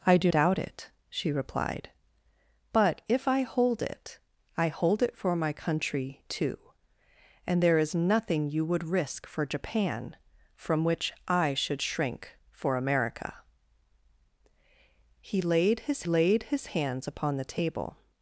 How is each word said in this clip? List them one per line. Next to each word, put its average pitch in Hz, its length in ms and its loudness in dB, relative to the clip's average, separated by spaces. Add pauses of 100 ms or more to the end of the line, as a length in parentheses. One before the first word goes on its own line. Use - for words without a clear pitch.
"I 185 120 8
do 175 140 4
doubt 160 280 4
it," - 320 -10 (180)
she - 240 -4
replied; - 580 -4 (840)
"but 208 360 4
if 254 200 0
I 269 140 2
hold 247 400 0
it, - 360 -10 (380)
I 165 120 0
hold 175 340 2
it - 140 -2
for 175 200 -2
my 156 160 -2
country, 143 760 -4
too, - 300 -4 (880)
and 175 160 2
there 170 160 6
is 156 160 2
nothing 170 560 2
you 156 140 0
would 165 200 0
risk 160 420 -4
for 151 200 -4
Japan 139 680 -4 (400)
from 160 280 -2
which 165 280 0 (160)
I 165 260 0
should - 280 -4
shrink - 540 -4 (140)
for 135 260 -2
America." 127 600 -2 (1800)
He - 200 -2
laid 170 400 2
his - 240 -4
laid 170 400 2
his - 240 -4
hands 131 400 -4
upon 143 300 -2
the 135 80 -4
table. - 520 -4 (240)